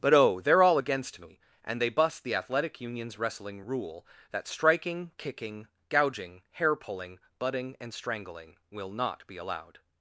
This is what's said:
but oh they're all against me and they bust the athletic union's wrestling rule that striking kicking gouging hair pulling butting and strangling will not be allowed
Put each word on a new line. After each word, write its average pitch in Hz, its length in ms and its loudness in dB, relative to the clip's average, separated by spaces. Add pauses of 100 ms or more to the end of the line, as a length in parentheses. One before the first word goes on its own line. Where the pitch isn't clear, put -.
but 143 120 6
oh 117 280 6
they're 165 220 6
all 180 140 6
against 135 440 -2
me 87 200 -20 (240)
and 117 180 -4
they 120 80 2
bust 156 340 2
the 123 100 -4
athletic 131 480 -2
union's 120 380 -8
wrestling 101 420 -6
rule 98 460 -6 (260)
that - 160 -8
striking 170 720 0
kicking 107 500 -10 (220)
gouging 110 640 0
hair 156 240 0
pulling 92 440 -10 (200)
butting 131 420 -4
and 120 120 -12
strangling 90 640 -8 (160)
will 98 200 -8
not 113 360 -6
be 92 100 -14
allowed 85 420 -8 (220)